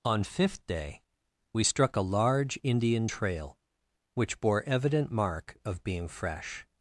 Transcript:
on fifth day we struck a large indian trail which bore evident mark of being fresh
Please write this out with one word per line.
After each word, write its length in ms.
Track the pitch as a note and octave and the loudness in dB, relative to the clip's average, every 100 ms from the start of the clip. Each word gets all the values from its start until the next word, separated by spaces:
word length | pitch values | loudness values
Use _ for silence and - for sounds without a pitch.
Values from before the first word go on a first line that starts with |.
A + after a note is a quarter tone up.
on 200 | A#2+ A2 | 2 0
fifth 420 | G2 - F#3+ - | 0 0 0 0
day 380 | - E2 D2 - _ _ _ _ _ | -6 -6 -6 -12 _ _ _ _ _
we 100 | A2+ | 0
struck 360 | G#2+ - C3 G#2+ | 2 4 2 2
a 40 | |
large 560 | F#2+ G2+ A#2 C3+ C#3 - | 2 2 2 2 -2 -2
indian 460 | C#3 A#2+ A#2 A#2 A2+ | 0 2 4 2 0
trail 500 | - G2+ E2 D2 - _ _ _ _ _ | -2 -2 -2 -8 -14 _ _ _ _ _
which 260 | - A2+ - | -2 -2 0
bore 220 | A2+ G#2 C#3 | 2 2 2
evident 440 | C3 C#3 D3+ D3 | 0 2 0 0
mark 460 | A2 G2+ E2+ - - | 0 0 -2 -10 -12
of 180 | - F2+ | -8 -6
being 240 | - F2 E2+ | -4 -4 -6
fresh 600 | - F2 D#2+ - - - _ | -6 -6 -6 -10 -14 -16 _